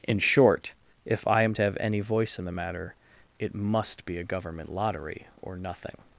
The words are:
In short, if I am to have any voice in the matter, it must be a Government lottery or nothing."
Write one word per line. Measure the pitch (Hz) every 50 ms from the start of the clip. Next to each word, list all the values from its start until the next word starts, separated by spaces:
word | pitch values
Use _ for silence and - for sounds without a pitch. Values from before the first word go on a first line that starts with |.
| -
In | - 113 98
short, | - - - 143 131 107 85 - - - - _ _ _ _ _ _
if | - 113 104 -
I | 110 107 113 113
am | 110 107
to | -
have | 104 101 98 -
any | - 110 107 104
voice | 101 110 110 110 113 - -
in | - 90
the | 87
matter, | 87 90 87 90 87 87 87 87 - _ _ _ - - - _ _
it | _ 107 101 -
must | 101 104 104 110 110 104 - - - -
be | - 90
a | 85 87
Government | 87 95 92 95 85 82 82 78 -
lottery | 80 92 104 110 98 80 71 78 - - - - - -
or | - - 92
nothing." | 90 92 90 87 - - - - - - - _